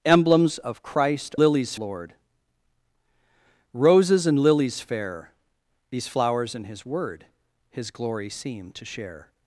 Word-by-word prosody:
Emblems 165 -1 +5
of - - -10
Christ 145 -1 -2
lilies 145 -5 +2
Lord, 100 -6 -11 1.6
Roses 180 +7 +5
and 145 -3 +3
lilies 145 -4 +2
fair, 95 -8 -9 0.6
These 125 -3 -6
flowers 120 0 -2
in 110 - -11
His 100 -1 -15
word, - - -8 0.4
His 115 -4 -10
glory 110 -3 -7
seem 105 -5 -11
to - - -16
share. - - -13
125 Hz, 120 wpm, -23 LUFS, 110-155 Hz, 1.6 s, Emblems